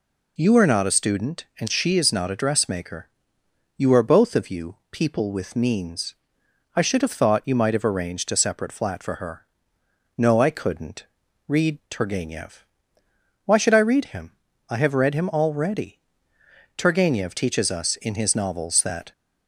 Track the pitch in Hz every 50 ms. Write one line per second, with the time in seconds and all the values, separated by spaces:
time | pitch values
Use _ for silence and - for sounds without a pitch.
0 | _ _ _ _ _ _ _ - 156 196 240 240 208 160 117 101 98 98 - -
1 | - 110 101 95 104 139 165 - - _ _ - 117 107 - - - 175 185 180
2 | 156 - 117 98 90 90 98 - 139 135 147 - - - 98 87 85 - 85 82
3 | - _ _ _ _ _ _ _ _ _ _ _ _ _ _ - 139 131 131 123
4 | 113 113 147 196 240 - - 113 101 - 95 85 82 85 - _ _ _ - -
5 | 170 147 - - 107 101 98 95 90 - - 117 120 123 117 98 90 85 85 -
6 | - - _ _ _ _ _ _ _ _ _ _ _ _ _ 175 165 - - 254
7 | 277 247 - - 135 110 107 107 _ 139 131 120 113 110 110 104 - 110 98 92
8 | 87 87 90 90 - - 107 - - 101 87 - 95 82 - - 113 101 92 87
9 | - - 87 - 92 85 82 - _ _ _ _ _ _ _ _ _ _ _ _
10 | _ _ _ - 120 117 113 113 127 160 - - - 95 85 78 80 78 - -
11 | - _ _ _ _ _ _ _ _ - 143 156 160 160 151 - _ _ - -
12 | 117 98 101 95 85 78 80 78 87 - - - _ _ _ _ _ _ _ _
13 | _ _ _ _ _ _ _ _ _ - 202 226 - 233 220 220 220 220 247 285
14 | - - - 92 80 80 _ _ _ _ _ _ _ _ 117 113 147 147 139 131
15 | 131 139 143 151 175 185 - 151 156 160 147 147 147 190 214 190 95 92 _ _
16 | _ _ _ _ _ _ _ _ _ _ _ - _ _ _ - - 175 170 190
17 | 185 170 135 104 92 87 - - - 123 - - 101 - 92 85 85 - - -
18 | - 117 104 113 110 98 - 110 101 95 85 85 82 85 - - - - 87 85
19 | - - _ _ _ _ _ _ _